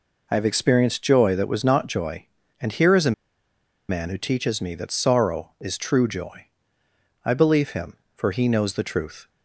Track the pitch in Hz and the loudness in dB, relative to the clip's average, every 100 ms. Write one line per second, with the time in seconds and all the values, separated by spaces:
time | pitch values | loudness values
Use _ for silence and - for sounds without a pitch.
0 | _ _ _ 107 107 - - 123 123 - | _ _ _ -2 0 0 2 2 2 -2
1 | - 135 104 92 98 107 127 135 - 101 | 2 4 4 2 -2 0 2 2 0 -6
2 | 80 82 _ _ _ _ 117 - 165 190 | -6 -10 _ _ _ _ -8 2 4 4
3 | 151 110 _ _ _ _ _ _ - 87 | 2 -2 _ _ _ _ _ _ -6 -6
4 | 85 95 - 127 127 110 90 85 98 - | -4 -8 -4 -4 -2 -4 -6 -8 -8 -2
5 | 135 123 101 82 - _ 101 - - 127 | 2 2 2 -2 -10 _ -10 -8 0 2
6 | 120 98 78 - _ _ _ _ _ _ | 2 -2 -10 -14 _ _ _ _ _ _
7 | _ _ - 131 160 156 143 - 82 - | _ _ -4 2 4 4 0 -6 -10 -16
8 | _ _ 107 92 123 113 104 - 104 87 | _ _ -4 0 0 2 0 -4 -4 -4
9 | 78 - - _ | -6 -14 -20 _